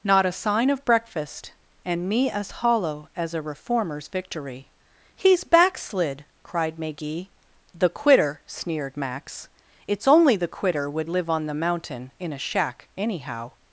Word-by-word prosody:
Not 195 -2 +5
a 185 - +1
sign 215 +7 +1
of 280 -1 0
breakfast, 230 - -1 0.3
and 175 +1 -2
me 245 +6 +2
as 205 -1 -5
hollow 175 -11 0
as 170 -1 -4
a 165 - -2
reformer's 150 0 -3
victory." 150 -9 -7 0.5
"He's 375 -2 +5
backslid," 185 - +3 0.2
cried 165 -2 -3
Magee. 155 +4 -6 0.4
"The 175 +1 +3
quitter," 170 - +4
sneered 150 -5 -5
Max. 135 0 -6 0.4
"It's 205 +4 -3
only 295 -3 +8
the 175 -3 -2
quitter 155 -6 -2
would 155 +2 -4
live 175 0 -2
on 160 -1 0
the 150 - -4
mountain 150 -6 -3
in 175 -3 -5
a 145 - -7
shack, 185 +6 -2
anyhow." 145 - -5
170 Hz, 150 wpm, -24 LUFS, 150-205 Hz, 0.5 s, only